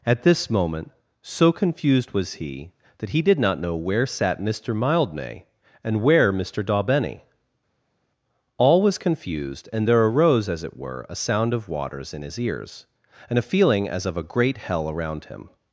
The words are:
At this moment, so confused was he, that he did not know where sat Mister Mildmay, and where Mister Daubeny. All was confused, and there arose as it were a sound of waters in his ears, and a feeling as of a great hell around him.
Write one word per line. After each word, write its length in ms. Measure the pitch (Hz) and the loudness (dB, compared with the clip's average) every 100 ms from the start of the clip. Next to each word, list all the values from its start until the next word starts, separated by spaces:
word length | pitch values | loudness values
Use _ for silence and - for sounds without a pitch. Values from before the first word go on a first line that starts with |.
At 200 | - 120 | 0 2
this 260 | 175 170 - | 4 2 2
moment, 420 | 107 87 80 - _ _ _ | 0 0 -2 -8 _ _ _
so 300 | - - 170 | -16 4 4
confused 600 | 170 185 156 143 131 - | 4 -2 2 2 2 2
was 220 | 101 90 | -2 -4
he, 380 | - 78 67 85 _ _ _ | -6 -10 -10 -14 _ _ _
that 140 | 101 | -2
he 100 | 151 | 0
did 180 | 165 170 | 2 4
not 220 | 104 76 | 2 0
know 160 | 85 85 | -2 -2
where 300 | 85 104 127 | 0 0 -2
sat 340 | - 95 85 | 0 -2 0
Mister 340 | 104 107 - | -4 -4 -4
Mildmay, 720 | 110 127 170 117 76 62 58 _ _ _ _ | -4 0 0 -2 -4 -10 -12 _ _ _ _
and 180 | 117 107 | -2 0
where 300 | 120 160 113 | 4 4 4
Mister 300 | 95 92 - | 2 -4 -6
Daubeny. 580 | 101 104 101 143 85 - _ _ _ _ _ _ _ _ _ _ _ _ _ - | -2 0 0 -2 -2 -8 _ _ _ _ _ _ _ _ _ _ _ _ _ 2
All 240 | 127 175 | 4 6
was 160 | 202 190 | 4 0
confused, 720 | 180 160 - 78 69 69 - | -2 -2 -4 -6 -6 -10 -8
and 160 | 110 107 | -2 2
there 160 | 117 | 4
arose 440 | 110 127 165 123 101 | 4 4 4 2 0
as 140 | 82 | -4
it 120 | 80 | -6
were 300 | 62 65 64 - | -10 -10 -10 -10
a 80 | |
sound 380 | 90 - 107 117 | -8 -2 0 0
of 160 | 117 104 | -2 -4
waters 460 | 76 69 69 69 | -6 -6 -8 -10
in 80 | 73 | -10
his 160 | 73 92 | -10 -6
ears, 480 | 120 65 50 - _ _ _ - - | -4 -6 -10 -16 _ _ _ -20 -2
and 80 | 120 | -2
a 60 | |
feeling 440 | - 185 180 101 98 | 0 2 4 4 0
as 200 | 92 92 | -4 -4
of 100 | 85 | -4
a 60 | |
great 340 | 80 120 127 135 | -4 0 0 -2
hell 320 | - 87 78 | -4 -4 -2
around 360 | 78 80 78 | -4 -4 -6
him. 260 | - 50 - _ _ | -10 -16 -16 _ _